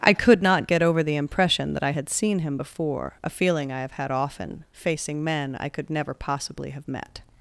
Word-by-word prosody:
I 210 - +10
could 225 +1 +7
not 185 -1 +4
get 170 -1 +3
over 165 -1 +4
the 150 -1 -1
impression 145 - +2
that 70 - -3
I 140 - +2
had 140 0 -4
seen 210 -4 +1
him 145 -4 -3
before 145 +1 -5
a 150 - -4
feeling 160 -8 0
I 130 - -5
have 130 0 -8
had 135 -1 -5
often, 140 +4 -4
facing 150 -3 -3
men 145 -5 -2
I 140 - -5
could 150 +2 -8
never 150 -2 -3
possibly 140 -1 -6
have 140 +1 -13
met. - - -9
150 Hz, 220 wpm, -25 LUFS, 140-170 Hz, -, I